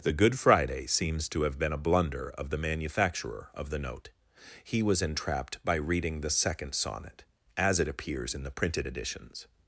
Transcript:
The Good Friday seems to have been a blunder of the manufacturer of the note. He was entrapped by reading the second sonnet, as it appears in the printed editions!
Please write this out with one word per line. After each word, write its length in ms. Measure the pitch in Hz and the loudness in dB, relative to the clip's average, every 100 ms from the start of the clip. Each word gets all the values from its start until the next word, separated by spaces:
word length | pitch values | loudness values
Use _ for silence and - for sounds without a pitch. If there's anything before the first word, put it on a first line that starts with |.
The 100 | 73 | 0
Good 260 | 76 110 131 | 4 4 6
Friday 480 | - 92 65 67 67 | 6 6 6 -4 -2
seems 420 | - 80 80 76 | 0 0 0 -2
to 140 | 80 | 0
have 160 | 76 71 | 0 0
been 120 | 78 | -2
a 60 | 73 | 0
blunder 540 | 78 90 80 67 65 | 4 4 4 -2 -6
of 180 | - 69 | -8 -4
the 80 | 76 | -2
manufacturer 920 | 78 80 78 - 95 - 60 53 - | -2 -2 -2 0 0 0 -8 -10 -10
of 160 | - 71 | -10 -6
the 80 | 73 | -4
note. 320 | 65 60 - _ _ - - - | -4 -8 -14 _ _ -20 -20 -20
He 180 | - 117 | -2 0
was 220 | 107 92 | 4 4
entrapped 600 | 82 76 - 71 65 - | 2 -2 -2 -2 -4 -6
by 120 | - | 0
reading 460 | 82 73 87 82 78 | 0 2 0 0 -2
the 100 | 76 | 0
second 420 | - - 78 71 | 0 0 -2 -6
sonnet, 500 | - - 52 - - - _ _ | -4 -4 -6 -10 -18 -20 _ _
as 240 | - 98 90 | 0 2 2
it 80 | 71 | 0
appears 460 | 69 - 65 60 | -2 -6 -4 -4
in 80 | 71 | -6
the 80 | 67 | -8
printed 380 | - 90 80 | -2 -2 -2
editions! 640 | 64 64 57 - - - - _ | -4 -6 -8 -10 -14 -16 -18 _